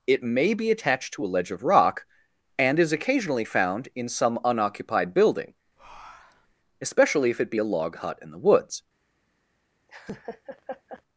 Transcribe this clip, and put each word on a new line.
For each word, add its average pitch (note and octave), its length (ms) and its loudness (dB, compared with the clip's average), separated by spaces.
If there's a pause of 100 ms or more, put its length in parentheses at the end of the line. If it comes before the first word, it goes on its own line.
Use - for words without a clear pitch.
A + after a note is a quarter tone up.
It C3 160 2
may B2+ 300 0
be A3 180 -2
attached D3 420 -2
to G#2+ 120 -6
a F#2 60 -4
ledge F#2 200 -2
of F#2 120 -10
rock, B2+ 420 4 (520)
and C3+ 220 2
is E3 120 2
occasionally D#3 540 -2
found G2+ 500 -2
in A#2+ 140 -8
some A#2 340 0
unoccupied G#2 720 0
building, F#3 400 2 (1300)
especially C#3 500 2
if A#2 100 -4
it A#2+ 100 -2
be A2 100 -2
a G#2 60 0
log E2+ 340 -2
hut E2+ 240 -8
in D2+ 100 -18
the E2 60 -18
woods. C#3+ 460 2 (2250)